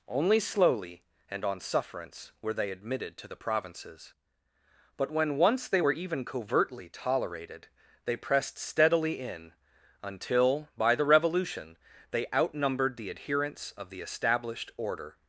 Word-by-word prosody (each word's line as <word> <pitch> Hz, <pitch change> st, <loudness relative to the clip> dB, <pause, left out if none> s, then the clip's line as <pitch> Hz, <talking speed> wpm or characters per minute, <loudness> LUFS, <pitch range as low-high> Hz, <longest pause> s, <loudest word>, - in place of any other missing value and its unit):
Only 180 Hz, -, +4 dB
slowly 120 Hz, -, +2 dB, 0.3 s
and -, -, -5 dB
on 100 Hz, -1 st, -1 dB
sufferance -, -, -5 dB
were 110 Hz, -, -2 dB
they 100 Hz, -2 st, -2 dB
admitted 110 Hz, +8 st, -6 dB
to -, -, -12 dB
the -, -, -11 dB
provinces; 105 Hz, -6 st, -6 dB, 0.8 s
but 135 Hz, -, -1 dB
when 155 Hz, -2 st, +1 dB
once 230 Hz, -, +4 dB
they 190 Hz, -, +3 dB
were 145 Hz, -5 st, +4 dB
even 165 Hz, -5 st, -4 dB
covertly 105 Hz, -7 st, -1 dB
tolerated, 85 Hz, -11 st, -4 dB, 0.4 s
they 120 Hz, -, -1 dB
pressed 140 Hz, +2 st, 0 dB
steadily 160 Hz, 0 st, +3 dB
in, 85 Hz, -10 st, -9 dB, 0.5 s
until, 125 Hz, +9 st, +1 dB
by 115 Hz, +2 st, +5 dB
the 150 Hz, -, +1 dB
Revolution, 155 Hz, -, +3 dB, 0.3 s
they -, -, -1 dB
outnumbered 135 Hz, -3 st, +1 dB
the 110 Hz, -4 st, -7 dB
adherents 145 Hz, 0 st, -3 dB
of 100 Hz, -2 st, -12 dB
the 95 Hz, -1 st, -10 dB
established 120 Hz, -1 st, -1 dB
order. -, -, -6 dB
130 Hz, 135 wpm, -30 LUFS, 105-155 Hz, 0.8 s, by